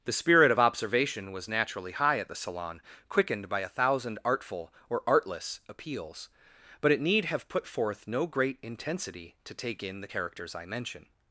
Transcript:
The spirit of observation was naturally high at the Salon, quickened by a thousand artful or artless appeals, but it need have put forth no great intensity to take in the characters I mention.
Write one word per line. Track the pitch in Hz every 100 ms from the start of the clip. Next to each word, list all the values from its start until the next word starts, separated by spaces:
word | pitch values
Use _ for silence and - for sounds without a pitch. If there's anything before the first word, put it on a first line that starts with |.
The | -
spirit | - 160 170 143
of | 117
observation | 120 - 110 120 139 110 98
was | 95 92
naturally | 110 107 101 92
high | 87 143 135
at | 90
the | -
Salon, | - 87 87 82 - - _
quickened | - 190 110 95
by | 101
a | 92
thousand | - 131 135 120 104
artful | 120 127 - 92 82 - _
or | 117 -
artless | 151 95 85 - - -
appeals, | - 156 123 80 - - _ _ - - -
but | 147
it | 135
need | 151 214 165
have | 151 -
put | 185 -
forth | - 107 104 -
no | 120 165
great | 135 135 131
intensity | 117 117 - 185 - 87 85 _
to | -
take | 110 120 101
in | 95 98
the |
characters | 98 101 87 - 85
I | 85 87
mention. | 117 120 87 - _ _